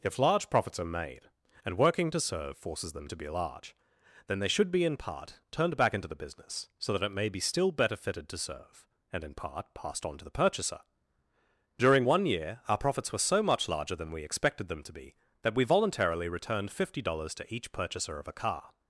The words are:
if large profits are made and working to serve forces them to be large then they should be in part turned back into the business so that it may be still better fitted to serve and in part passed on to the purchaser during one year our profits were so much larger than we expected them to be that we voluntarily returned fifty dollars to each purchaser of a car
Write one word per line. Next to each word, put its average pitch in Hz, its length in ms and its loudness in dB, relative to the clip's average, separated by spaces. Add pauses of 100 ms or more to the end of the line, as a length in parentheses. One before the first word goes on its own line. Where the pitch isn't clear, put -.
if 98 140 -2
large 170 320 4
profits - 300 2
are 85 160 -2
made 82 320 -6 (360)
and 90 140 -4
working 165 340 4
to 165 80 -2
serve 73 380 -4
forces 80 360 -8
them 76 140 -10
to 85 80 -8
be 76 120 -8
large 82 480 -4 (520)
then 98 120 -2
they 98 80 0
should 185 240 4
be 180 120 4
in 156 120 2
part - 440 -10 (120)
turned 160 240 0
back 120 180 4
into 95 140 -4
the - 140 -8
business - 460 -10 (100)
so - 160 -2
that 90 80 2
it 98 140 -2
may 104 120 0
be 95 120 -4
still 185 320 2
better 123 240 2
fitted 85 320 -6
to 92 100 -8
serve - 480 -10 (260)
and 82 120 -4
in 73 100 -10
part - 400 -8
passed - 320 -6
on 73 140 -4
to 76 60 -16
the 82 60 -14
purchaser - 500 0 (1000)
during 127 280 8
one 165 220 6
year 92 420 0
our 107 100 4
profits - 340 0
were 107 80 -2
so 202 240 4
much 156 260 2
larger 78 260 0
than 80 160 -6
we 80 120 -6
expected 101 440 -2
them 80 160 -4
to 92 100 -14
be 67 200 -14 (300)
that 110 120 2
we 127 80 6
voluntarily 120 640 2
returned 98 440 -2
fifty - 320 -4
dollars 80 320 -4
to - 180 -10
each - 180 -10
purchaser - 480 -6
of 73 80 -12
a - 60 -12
car - 380 -4 (180)